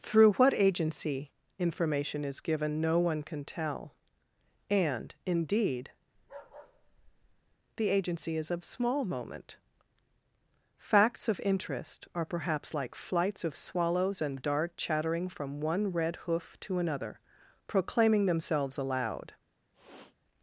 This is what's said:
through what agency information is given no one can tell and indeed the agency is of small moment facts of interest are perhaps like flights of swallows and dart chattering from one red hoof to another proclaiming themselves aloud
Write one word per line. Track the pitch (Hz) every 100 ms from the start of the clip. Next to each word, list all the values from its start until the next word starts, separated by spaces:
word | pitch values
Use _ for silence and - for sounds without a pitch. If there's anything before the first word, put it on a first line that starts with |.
through | - 220 214
what | 196 262
agency | - 196 180 156 - 156 139 147 _ _ -
information | 175 - 160 143 143 147
is | 143 135
given | - 156 151 151
no | 160 165
one | 175 156
can | 151 151
tell | 143 - 156 131 143 _ _ _ _ _ _ _ _
and | 202 165 123 147 - -
indeed | 170 156 214 190 127 135 _ _ _ _ - - - - _ _ _ - _ _ _ _ _ _ -
the | 208
agency | 196 185 170 - 160
is | 156
of | 175
small | - - 240 285
moment | 208 131 - 73 - - _ _ _ _ _ _ _ _ _ _ _ _
facts | - 208 226 - -
of | 196
interest | 202 196 - 135 - - -
are | 175 160
perhaps | 170 151 151 -
like | 151 127
flights | - - 175 190 - 165
of | -
swallows | - 180 170 175 190 196
and | 147 135
dart | 143 147 170 -
chattering | - 156 160 165 180
from | - 139 147
one | 151 180 208
red | 175 160 165 -
hoof | 170 - -
to | - 180
another | 170 143 113 - _ _ - _ -
proclaiming | 196 185 - 226 214 196
themselves | 165 - 151 135 131
aloud | 135 131 117 80 - - _ _ _ _ - - - _ _ _